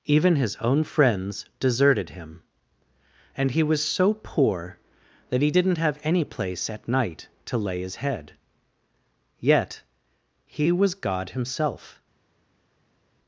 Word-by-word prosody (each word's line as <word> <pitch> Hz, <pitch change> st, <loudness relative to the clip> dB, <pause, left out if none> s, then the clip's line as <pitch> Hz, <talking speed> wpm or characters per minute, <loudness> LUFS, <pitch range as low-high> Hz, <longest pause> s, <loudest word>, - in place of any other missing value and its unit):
Even 155 Hz, +4 st, +5 dB
His 125 Hz, -8 st, 0 dB
own 130 Hz, +7 st, +2 dB
friends 105 Hz, -, +1 dB
deserted 135 Hz, +2 st, +3 dB
Him 80 Hz, -2 st, -14 dB, 1.0 s
and 135 Hz, -1 st, +1 dB
He 160 Hz, +4 st, +2 dB
was 155 Hz, -1 st, +1 dB
so 185 Hz, +6 st, +3 dB
poor 95 Hz, -, -1 dB, 0.5 s
that 125 Hz, +2 st, 0 dB
He 150 Hz, 0 st, +3 dB
didn't 180 Hz, +2 st, +3 dB
have 155 Hz, -2 st, 0 dB
any 165 Hz, +2 st, +2 dB
place 95 Hz, -, -5 dB
at 105 Hz, -, -11 dB
night 115 Hz, -, -1 dB, 0.2 s
to 125 Hz, -, -2 dB
lay 95 Hz, -5 st, -3 dB
His 90 Hz, 0 st, -7 dB
head. 125 Hz, -, -5 dB, 1.1 s
Yet, -, -, +2 dB, 0.6 s
He 150 Hz, +3 st, 0 dB
was 185 Hz, +1 st, +2 dB
God 95 Hz, -, -4 dB
Himself. 130 Hz, +3 st, -4 dB
130 Hz, 125 wpm, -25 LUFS, 100-155 Hz, 1.1 s, Even